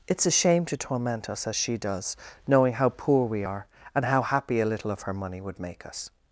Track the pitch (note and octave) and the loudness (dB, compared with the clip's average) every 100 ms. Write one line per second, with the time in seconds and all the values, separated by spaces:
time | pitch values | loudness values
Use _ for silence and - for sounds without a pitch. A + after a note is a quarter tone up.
0 | - F#3 F3+ - F3 E3+ E3+ C#3 - B2+ | -4 0 2 4 4 4 2 -6 -4 -2
1 | A#2+ A2+ - G#2 A2+ G#2+ - A2+ G2+ F#2+ | -2 -4 -6 -6 -4 -2 -2 -2 -2 -4
2 | - - - - - C3+ B2+ A2+ C3 - | -6 -10 -16 -12 4 6 6 4 0 2
3 | - C#3 A#2+ A2 F#2+ G2+ - _ - C#3+ | 2 4 4 -2 -4 -6 -10 _ -4 -2
4 | A#2+ C3+ A#2 C#3 - A#2 A2 A2 G#2+ G2+ | 2 0 2 -2 0 0 2 0 -4 -4
5 | - G2 F#2+ F#2 G2 F#2 F2+ E2+ - - | -4 -4 -6 -8 -10 -8 -10 -10 -14 -14
6 | - _ _ | -14 _ _